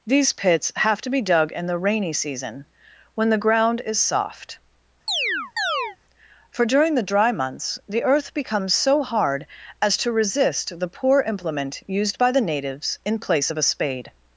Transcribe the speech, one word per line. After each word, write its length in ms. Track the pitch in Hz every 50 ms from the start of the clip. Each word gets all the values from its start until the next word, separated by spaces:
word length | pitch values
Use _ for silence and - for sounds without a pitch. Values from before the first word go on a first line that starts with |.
| _
These 260 | 214 262 285 277 - -
pits 380 | - - 190 170 160 - - -
have 220 | - - 220 214 -
to 100 | - 254
be 100 | 262 277
dug 300 | 214 196 175 160 156 156
in 160 | - 165 175
the 100 | 175 175
rainy 360 | 170 180 202 220 220 202 170 151
season, 520 | - - 151 139 127 135 117 110 139 143 _ _ _ _ - - _ _ _ _
when 160 | - 214 226
the 80 | 220
ground 460 | 208 202 214 220 226 226 226 233 226 -
is 140 | 220 220 -
soft; 580 | - - 156 127 98 - - - - - - - _ _ _ _ _ _ _ _ _ - - 1077 1077 - 1077 1077 1077 1047 _ 855 762 698 605 523 480 415 392 _ _ _ _ _ - _ - _ _ _
for 140 | - - 240
during 300 | 220 254 277 311 330 311
the 160 | 262 202 -
dry 200 | 202 202 214 240
months 480 | 233 160 131 131 131 143 - - - - _
the 160 | - 196 226
earth 320 | - 254 269 302 285 - _
becomes 400 | 302 269 - 220 202 190 190 -
so 300 | - - 269 277 302 269
hard 420 | - 226 220 175 143 139 139 - _ - - - - - _
as 180 | 208 208 196 -
to 120 | - 240
resist 680 | 226 220 220 202 - 285 254 180 143 - - - 180
the 120 | 170 180 175
poor 320 | - - - 262 269 285
implement 600 | - - 208 185 - 165 151 147 139 135 - - _
used 320 | - 190 196 208 208 - -
by 140 | 247 247
the 80 | 247 269
natives 580 | 226 175 156 143 135 135 135 147 - - - - _
in 160 | 208 220 214
place 320 | - - 175 147 139 -
of 80 | 156
a 60 | 156
spade. 500 | 147 - - - 165 139 131 127 117 - _ _ _ _ _